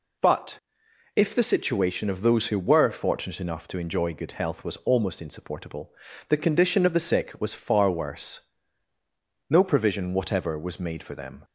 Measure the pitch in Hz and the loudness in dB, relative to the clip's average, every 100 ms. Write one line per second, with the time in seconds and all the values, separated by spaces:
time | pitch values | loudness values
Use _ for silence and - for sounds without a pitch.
0 | _ _ 185 143 - - _ _ _ _ | _ _ 2 2 -2 -14 _ _ _ _
1 | _ - 202 - 226 170 - 107 92 - | _ 0 2 2 4 2 0 0 0 0
2 | 104 92 110 117 - 104 92 156 127 - | -4 0 2 2 2 0 4 4 4 0
3 | 95 - - 85 87 82 - 90 85 92 | -2 -2 -4 -6 -6 -6 -6 -6 -4 -2
4 | 85 78 82 - 85 85 87 - - 123 | -2 -4 -10 -4 -4 -4 -8 -4 0 2
5 | 101 - 78 - - - - 73 73 _ | 2 -4 -10 -12 -10 -10 -8 -12 -12 _
6 | - - - 147 160 151 185 196 180 165 | -20 -20 -2 0 2 2 4 4 2 2
7 | - 98 - - 104 - - 107 98 85 | 2 2 0 -6 -6 -6 0 2 4 0
8 | 73 71 - - _ _ _ _ _ _ | -4 -4 -6 -8 _ _ _ _ _ _
9 | _ _ _ _ _ 160 190 139 104 98 | _ _ _ _ _ 2 4 2 2 0
10 | 92 92 90 95 82 78 87 - 87 82 | -2 -2 0 -2 -2 -4 -6 -6 -6 -6
11 | - 69 67 67 76 | -10 -12 -12 -14 -20